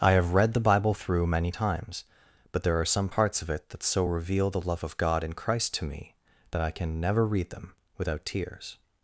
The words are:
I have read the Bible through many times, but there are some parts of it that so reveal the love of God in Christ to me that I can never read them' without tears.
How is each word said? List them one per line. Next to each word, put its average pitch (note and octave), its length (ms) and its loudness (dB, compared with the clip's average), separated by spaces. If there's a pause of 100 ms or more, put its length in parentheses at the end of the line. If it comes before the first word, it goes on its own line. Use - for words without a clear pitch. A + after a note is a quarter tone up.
I F#2+ 100 8
have F2 200 4
read G#2+ 220 4
the B2 40 2
Bible G#2 360 4
through E2+ 320 0
many E2+ 240 0
times, F2 560 -4 (480)
but F2 100 -2
there E2 160 4
are E2 60 0
some G2 240 0
parts G#2+ 340 2
of D#2+ 80 -8
it D2+ 220 -6
that - 120 -12
so F#2 220 2
reveal F2+ 480 0
the F#2 100 -2
love E2+ 220 -2
of D#2 140 -8
God D#2+ 260 2
in E2 120 -6
Christ - 400 -4
to - 100 -4
me D2+ 320 -10 (340)
that E2 100 -2
I D#2+ 100 -2
can D#2+ 280 -4
never G#2 260 2
read G#2 260 -2
them' - 240 -14 (220)
without D#2 280 -4
tears. - 520 -8 (260)